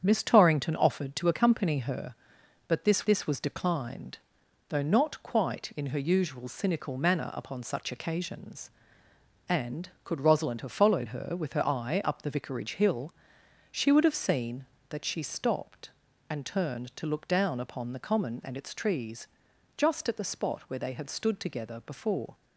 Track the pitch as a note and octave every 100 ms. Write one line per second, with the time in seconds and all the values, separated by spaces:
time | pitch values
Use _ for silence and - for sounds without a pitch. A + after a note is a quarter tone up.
0 | F#3 A3 - A3+ F3 D3+ - - D#3 -
1 | C#3 - F3 - A#3+ A3+ F3+ C#3+ A#2+ C3
2 | B2+ - _ _ _ _ _ D#3+ - G3+
3 | - G#3 - C#3 - - F3+ D#3+ A#2+ -
4 | B2+ - _ _ _ _ _ D3 C#3+ G#3+
5 | D4+ - - A3+ D3 - - - C#3+ D3
6 | C#3 F#3+ E3+ C3 B2+ - F#3+ E3 - C3
7 | E3+ F3+ - - - B2+ B2 D3+ - B2
8 | - E3 F3 - - - - _ _ _
9 | _ _ _ _ - E3+ A#2+ D3 F3+ _
10 | - D3+ D3+ D#3 A#2+ A#2 C3 - G#3 E3
11 | A#2 B2 - F3+ D3+ D3+ C3+ C3 A#2 F3
12 | D#3+ - D3 C#3 - B2+ A2+ - G#3 A#2+
13 | D3 _ _ _ _ _ _ - - C#4+
14 | D#4 - - C#3+ A#2 B2+ C3 _ _ D3
15 | - - D3 - B3 F#3+ - - - _
16 | _ _ _ D3+ C3+ G3 E3 A#2+ B2 -
17 | D#3 D3+ - F3+ G3 B2+ B2 C3 A#2+ B2+
18 | - A3 C#3 A#2 - C3 - - A3 D#3
19 | A2+ A2+ - _ _ _ _ - D4+ -
20 | - A3 G3 - E3+ G2 - B2+ C3 A#2+
21 | C#3 - A3 G#3 E3 A#2+ A2+ A#2 - C#3
22 | A3 E3+ - - _